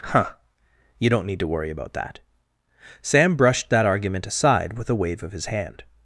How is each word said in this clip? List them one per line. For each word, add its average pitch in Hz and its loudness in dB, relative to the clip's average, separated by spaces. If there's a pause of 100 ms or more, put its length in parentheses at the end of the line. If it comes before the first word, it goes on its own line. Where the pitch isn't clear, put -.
"Huh; - 0 (640)
you 113 2
don't 110 0
need 95 -6
to 87 -2
worry 78 -2
about 78 -10
that." - -8 (800)
Sam 165 4
brushed 127 2
that 113 4
argument 95 0
aside 101 0
with 117 -8
a 120 2
wave 85 -2
of 82 -10
his 82 -10
hand. 101 -6 (220)